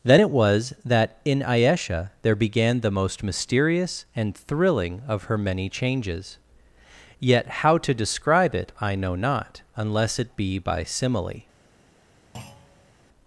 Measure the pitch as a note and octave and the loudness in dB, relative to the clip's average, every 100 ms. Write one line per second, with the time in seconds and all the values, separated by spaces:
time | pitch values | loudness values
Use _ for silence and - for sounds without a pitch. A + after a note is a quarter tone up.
0 | A#2+ D3 G#3 C#3 G#2+ G#2 B2 - A#2+ A#2+ | 8 6 6 4 4 2 0 -12 0 2
1 | A2+ - D3+ C#3 C3+ A#2+ B2 E3+ - E2+ | 2 -2 -2 -2 0 2 4 2 -2 -4
2 | F#2 _ A2+ G#2 A2 A2+ A2+ B2 G#2+ G2 | -6 _ 0 2 0 2 2 2 0 0
3 | F#2+ - G#2 - - C3 D#3 E3+ F3+ - | -2 -2 -6 -6 -2 0 2 0 -2 -8
4 | - - G#2+ - - D3 F#3 C3 F2 F2+ | -10 -4 -4 -6 -6 0 2 2 -2 -6
5 | C#3 G#2+ - A2 G2+ F#2 F#2+ - B2+ C3 | -6 -6 -2 -2 -2 -2 -6 -4 -4 -2
6 | G#2 E2+ G2 - _ - _ _ - - | -4 -8 -10 -20 _ -20 _ _ -20 -20
7 | - _ B2+ A#2+ - - D3+ E3 - A#2 | -20 _ 2 2 0 0 2 2 0 -2
8 | G#2+ - - E3+ F3 F#2+ F2+ - G#2 G2 | -2 -2 2 2 2 -2 -6 -6 -4 -2
9 | F#2+ F2+ A#2+ B2+ - - _ - G#2+ G#2+ | -2 -2 -2 -4 -6 -18 _ -6 -2 0
10 | A2 - A#2 - G2 F#2+ F2+ E2+ D#2+ - | 0 -2 -6 -4 -4 -4 -4 -4 -4 -4
11 | B2+ A#2 F2 F#2+ - _ _ _ _ _ | -2 -2 -4 -10 -20 _ _ _ _ _
12 | _ _ _ - - - _ _ _ _ | _ _ _ -20 -20 -20 _ _ _ _
13 | _ _ | _ _